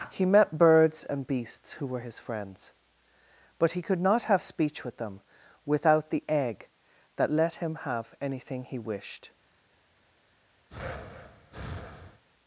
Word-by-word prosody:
He 190 - -1
met 195 -4 +6
birds 160 -1 +7
and 140 -2 -5
beasts 125 -4 -3
who 145 - -7
were 130 -2 -5
his 120 -1 -6
friends, 105 -5 -8 0.9
but 165 0 +3
he 180 -1 -4
could 185 0 -1
not 205 +6 +3
have 195 -5 +3
speech 150 -1 -1
with 125 - -10
them 100 -4 -9 0.4
without 155 +1 +3
the - - -2
Egg 135 -9 -2 0.5
that - - +1
let 160 +2 +2
him 165 -2 -5
have 120 -8 -6
anything 135 -2 -6
he 130 +1 -10
wished. 110 -4 -8
150 Hz, 130 wpm, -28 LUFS, 120-165 Hz, 0.9 s, birds